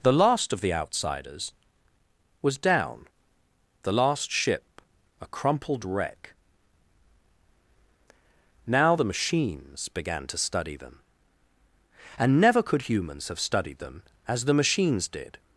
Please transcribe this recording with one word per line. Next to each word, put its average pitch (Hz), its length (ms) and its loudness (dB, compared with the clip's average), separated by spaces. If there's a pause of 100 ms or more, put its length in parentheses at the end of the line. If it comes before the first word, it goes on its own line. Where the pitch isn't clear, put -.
The 127 100 6
last 214 380 4
of 98 100 -2
the 92 120 0
Outsiders 73 800 -6 (880)
was 139 160 0
down, 80 480 0 (800)
the 98 100 0
last 135 380 0
ship - 500 -4 (400)
a - 60 -14
crumpled 139 580 -4
wreck. 95 480 -6 (2250)
Now 147 300 4
the 160 100 2
machines 92 880 -4
began 78 380 -6
to 87 100 -10
study 80 400 -4
them. 65 220 -18 (1160)
And 131 220 4
never 233 220 6
could 139 220 -2
humans 82 460 -4
have - 120 -8
studied 80 400 -4
them 67 240 -14 (240)
as 120 160 -4
the 143 100 2
machines 143 540 2
did. - 300 -12 (200)